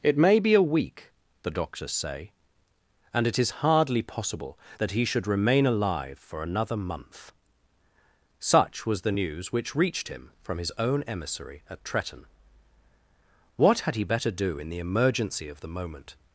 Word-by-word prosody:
"It 150 -1 +4
may 190 +8 +8
be 215 0 +5
a 200 - +8
week, 160 -2 -1 0.3
the - - -3
doctors - - -5
say, - - -4 0.8
and 120 0 +2
it 120 - 0
is 125 -5 0
hardly 150 -6 +4
possible - - -6 0.2
that 95 - -2
he 120 +3 +2
should 105 - -1
remain 115 +7 +4
alive 95 - -1
for 80 - -10
another 110 +7 -2
month." 85 -9 -9 1.1
Such - - +3
was 105 -4 -1
the 110 - 0
news 90 -1 -4
which 120 +3 -2
reached 175 +2 +1
him 65 -1 -14
from - - -6
his 85 -1 -3
own 130 +5 +1
emissary 85 -5 -7
at - - -13
Tretton. - - -4 1.3
What - - +6
had - - -3
he 105 - -1
better 115 +2 0
do 95 -5 -3
in 75 +2 -10
the 85 +1 -7
emergency 105 -2 0
of 75 0 -14
the 80 +1 -11
moment? 80 -7 -10
105 Hz, 165 wpm, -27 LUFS, 85-125 Hz, 1.3 s, may